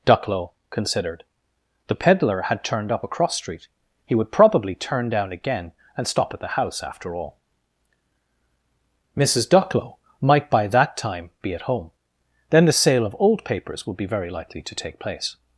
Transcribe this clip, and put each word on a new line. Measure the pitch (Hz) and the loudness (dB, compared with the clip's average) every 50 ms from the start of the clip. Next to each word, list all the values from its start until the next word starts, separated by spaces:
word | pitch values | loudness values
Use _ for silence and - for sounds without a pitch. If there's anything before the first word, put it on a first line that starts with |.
| _ | _
Ducklow | - 117 - - - 98 92 85 - _ _ _ _ | 6 6 6 4 -4 -4 -4 -4 -8 _ _ _ _
considered. | - 120 104 - - 107 92 85 82 - - _ _ _ _ _ _ _ _ _ _ _ _ | -6 -4 -4 -2 -4 -4 -4 -4 -8 -10 -18 _ _ _ _ _ _ _ _ _ _ _ _
The | - 104 | -6 -6
peddler | - - 165 190 185 156 117 98 92 - | 2 4 4 4 4 2 0 0 -2 -2
had | - 113 101 - | -4 -4 -4 -4
turned | - - 110 104 104 | -4 -4 -4 -2 -4
up | 113 - | -4 -4
a | - - | -4 -10
cross | - - 170 - - | -2 -2 -2 -2 -2
street: | - - - 85 85 - _ _ _ _ _ _ _ _ | -8 -8 -10 -12 -12 -16 _ _ _ _ _ _ _ _
he | _ 127 | _ 0
would | 113 110 - | 0 0 0
probably | - - 214 220 214 120 104 98 87 | 6 6 6 6 6 2 -2 -2 -8
turn | _ - - 139 127 120 120 | _ -8 -6 -4 -4 -2 -2
down | 110 107 98 95 | -2 -2 -2 -4
again | 92 90 - 139 127 107 90 85 _ _ _ _ _ | -8 -8 -6 -6 -4 -4 -6 -10 _ _ _ _ _
and | - 123 | -8 -6
stop | - - - 113 - | -2 0 -2 -2 -2
at | - - | -6 -12
the | - 98 - | -10 -6 -4
house, | - 127 - - - - | -4 -4 -4 -6 -8 -10
after | 69 - - - 92 85 | -12 -12 -12 -12 -10 -8
all: | 87 80 73 _ _ _ _ _ _ _ _ _ _ _ _ _ _ _ _ _ _ _ _ _ _ _ _ _ _ _ _ _ _ _ _ _ _ _ _ _ | -8 -10 -10 _ _ _ _ _ _ _ _ _ _ _ _ _ _ _ _ _ _ _ _ _ _ _ _ _ _ _ _ _ _ _ _ _ _ _ _ _
Missus | 143 143 - - 123 110 | 0 0 2 2 0 2
Ducklow | - 175 - 214 - - 120 - 127 - _ _ _ _ _ | 6 4 4 4 4 -2 -4 -4 -4 -20 _ _ _ _ _
might | - 135 147 147 - _ | 2 4 4 4 2 _
by | - 110 104 101 | 0 0 2 2
that | 110 123 143 - - | 4 2 2 2 0
time | - - 110 92 87 85 87 _ _ | -8 -6 -6 -6 -6 -10 -14 _ _
be | - 101 | -6 -6
at | 87 82 | -6 -4
home: | - - 127 107 82 80 _ _ _ _ _ _ _ _ _ _ _ _ | -4 -4 -4 -4 -6 -12 _ _ _ _ _ _ _ _ _ _ _ _
then | 156 160 180 | 6 6 6
the | 160 | 6
sale | 139 - - 160 135 123 113 | 4 4 2 4 4 2 0
of | 101 95 - | -2 0 2
old | 101 104 226 - | 2 2 2 2
papers | - - 110 90 _ - 78 - - 113 | -2 -6 -6 -6 _ -10 -12 -10 -8 -10
would | 92 | -6
be | - 101 | -6 -6
very | 92 110 101 90 87 | -4 -4 -4 -4 -6
likely | 90 82 82 _ - 82 | -8 -10 -10 _ -14 -14
to | 78 - - | -14 -12 -12
take | - - 82 - _ | -10 -10 -12 -12 _
place. | - 104 90 - - - - _ _ _ _ | -10 -10 -8 -8 -10 -10 -10 _ _ _ _